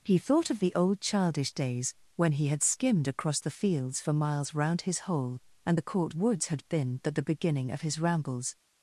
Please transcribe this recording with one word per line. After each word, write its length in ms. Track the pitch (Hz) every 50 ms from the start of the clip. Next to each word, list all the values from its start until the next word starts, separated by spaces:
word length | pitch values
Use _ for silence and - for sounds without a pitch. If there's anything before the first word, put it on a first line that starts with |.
| _
He 140 | - 190
thought 320 | 165 - - 269 330 320 -
of 100 | 277 208
the 140 | 185 180 -
old 260 | 175 175 185 202 -
childish 540 | - - - 202 185 170 156 147 139 - -
days 400 | - 143 127 123 123 123 - - - - _ _
when 160 | - 170 165 143
he 140 | 143 151
had 160 | 139 151 143 -
skimmed 440 | - - - 254 262 233 165 135
across 320 | 135 131 - - 156 143 -
the 120 | - 156
fields 500 | - - - 202 175 139 127 127 143 -
for 120 | - 160 151
miles 420 | 151 151 151 147 143 143 - 151
round 260 | 147 147 156 170 170
his 180 | - 190 170 -
hole, 400 | - - 175 143 127 123 127 127 - - - _ _
and 120 | - 175
the 60 | 160
Court 340 | - - - 196 165 151 -
woods 320 | 160 196 240 226 156 -
had 200 | - 156 139 - _
been 320 | - 156 135 127 123 127 -
but 120 | 156 147
the 80 | 151 139
beginning 460 | - 160 - - 170 147 135 127 127
of 100 | - 147
his 180 | - 156 143 156
rambles. 560 | 160 170 170 160 143 135 127 123 127 - - _ _ _ _ _